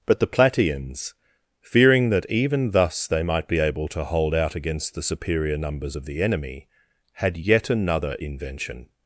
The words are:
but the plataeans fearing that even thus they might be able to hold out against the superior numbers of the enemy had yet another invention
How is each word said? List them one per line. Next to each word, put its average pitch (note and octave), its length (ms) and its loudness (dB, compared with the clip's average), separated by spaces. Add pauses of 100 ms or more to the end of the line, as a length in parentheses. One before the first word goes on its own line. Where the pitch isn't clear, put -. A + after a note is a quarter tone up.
but A2 140 4
the A2+ 80 2
plataeans D2 840 0 (480)
fearing B2+ 480 6
that G2 200 0
even C3 420 0
thus F#2 360 2
they D#2+ 160 0
might E2 240 -2
be E2 120 0
able D2+ 300 0
to D#2 140 -6
hold D#2+ 300 0
out D#2+ 220 0
against D#2 400 -6
the D#2 80 -8
superior D#2 540 -2
numbers D2 400 -6
of C#2+ 100 -8
the D2 160 -6
enemy C#2+ 460 -4 (460)
had F2+ 240 -2
yet G#2 320 2
another E2 520 0
invention C2+ 680 -10 (160)